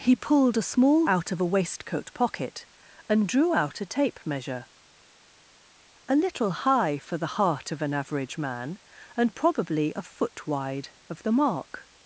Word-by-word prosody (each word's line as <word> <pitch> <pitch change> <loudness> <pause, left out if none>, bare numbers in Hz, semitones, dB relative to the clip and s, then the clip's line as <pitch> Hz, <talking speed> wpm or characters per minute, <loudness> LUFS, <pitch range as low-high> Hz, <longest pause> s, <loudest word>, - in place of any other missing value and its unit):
He 255 +1 +6
pulled 260 -2 +4
a 225 - +2
small 285 +9 +5
out 180 -1 +2
of 185 -1 -2
a - - +3
waistcoat 185 -1 -2
pocket 245 -1 -2 0.4
and 215 -2 +3
drew 310 - +3
out 205 - 0
a - - -3
tape 275 +7 -1
measure. 130 -4 -6 1.4
"A 270 - +4
little 295 - +1
high 240 - +2
for 165 +4 -6
the 165 +1 -5
heart 175 -9 +1
of 155 -2 -6
an 145 -1 -1
average 140 0 -4
man, 135 - -5 0.4
and 235 -3 +1
probably 165 - +1
a 200 - -5
foot 180 - -6
wide 135 -1 -4 0.2
of 170 - -10
the 220 -1 0
mark." 295 - 0
190 Hz, 165 wpm, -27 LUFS, -, 1.4 s, He